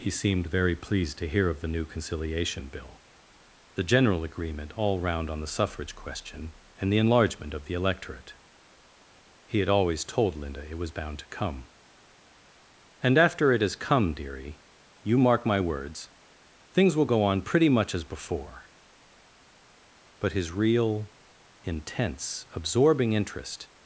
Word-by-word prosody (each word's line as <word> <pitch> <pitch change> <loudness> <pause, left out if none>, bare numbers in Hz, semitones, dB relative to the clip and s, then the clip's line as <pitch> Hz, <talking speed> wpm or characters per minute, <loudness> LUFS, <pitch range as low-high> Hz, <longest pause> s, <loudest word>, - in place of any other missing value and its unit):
He - - -2
seemed 90 -2 0
very 90 +1 +1
pleased 90 -4 -3
to 85 - -4
hear 95 +3 +2
of 80 -4 -3
the - - -5
new 80 0 -3
Conciliation 80 -1 -5
Bill, - - -15 0.7
the 95 - -1
general 110 -5 +4
agreement 80 -2 -8
all 100 -4 0
round 85 -2 -2
on 80 -1 -6
the 75 -1 -6
Suffrage - - -3
question 80 0 -11 0.3
and 95 0 -1
the 105 - +4
enlargement 110 -9 +3
of 75 -2 -9
the 90 - -5
electorate. 95 +1 -4 1.1
He 110 - -1
had 95 - 0
always 95 -6 +3
told - - 0
Linda 70 -1 -11
it 80 +2 -10
was 85 -2 -5
bound 75 -2 -9
to 70 - -13
come. 65 -2 -6 1.4
"And 130 +3 +5
after 160 -4 +6
it 120 -3 +3
has 100 -3 +1
come, 125 - +2
dearie, 70 +1 -12 0.4
you 115 +5 +3
mark 120 -2 +5
my 105 -3 +3
words: 80 -5 -4 0.6
things 185 -3 +6
will 150 -2 +3
go 115 -3 +3
on 95 -1 +2
pretty 165 - +4
much 110 -6 +2
as 85 -2 -4
before." 65 - -9 1.5
But - - -1
his 90 -4 -2
real, 110 +1 +1 0.5
intense, 80 -4 -5
absorbing 120 - +3
interest 105 -2 -4
90 Hz, 150 wpm, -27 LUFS, 80-110 Hz, 1.5 s, after